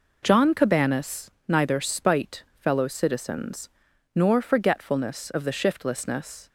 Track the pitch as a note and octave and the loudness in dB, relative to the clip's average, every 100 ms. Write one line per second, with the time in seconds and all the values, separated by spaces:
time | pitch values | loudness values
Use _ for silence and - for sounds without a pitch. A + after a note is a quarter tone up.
0 | _ _ - G3+ D4 D#4+ A#3+ E3 C3+ C3+ | _ _ 4 6 4 4 4 4 2 0
1 | - - - _ - D#3+ C#3+ C#3 - - | -4 -12 -14 _ 0 0 2 -2 -2 0
2 | F#3+ D#3 - - _ _ D#3 C3+ C3 - | 2 2 -2 -14 _ _ 0 0 -2 -2
3 | D#3 B2 - D#2+ - - - _ _ _ | -2 -2 -6 -8 -8 -12 -16 _ _ _
4 | _ E3+ F3+ A#3+ - C4 G3 - - C#3 | _ 0 2 2 2 2 2 -2 -2 -2
5 | A#2+ - - D#3 C#3+ - G3 - C3+ B2 | -2 -8 -8 -6 -6 -2 -2 -2 -6 -6
6 | - B2+ - - - | -6 -8 -8 -20 -20